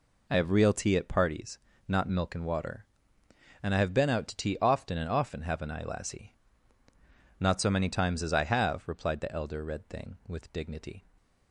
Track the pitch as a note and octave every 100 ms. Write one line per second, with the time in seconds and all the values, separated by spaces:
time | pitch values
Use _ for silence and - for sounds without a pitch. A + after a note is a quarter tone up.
0 | _ _ _ F#2 E2+ G2+ G#2+ - G#2 F2+
1 | - - F2 D2+ - - _ _ - F#2+
2 | F#2 F#2 E2+ E2+ E2 E2 - - - _
3 | _ _ _ _ - - G2+ G2 G2 G2+
4 | D3 A2+ D#2 - G#2 F#2 A#2 C3+ - E2
5 | D#2+ B2 C#3 - E2+ D#2+ D2+ D#2 D#2 -
6 | - - - _ _ _ _ _ _ _
7 | _ _ _ _ F#2+ F#2 G#2 F#2+ F#2 -
8 | F2+ E2+ E2 D#2 D#2+ A#2+ F#2+ - - E2
9 | E2 D2+ - E2 D2+ D#2 D#2 D2+ - -
10 | - F#2+ - E2+ - E2+ D#2 D2+ - -
11 | _ _ _ _ _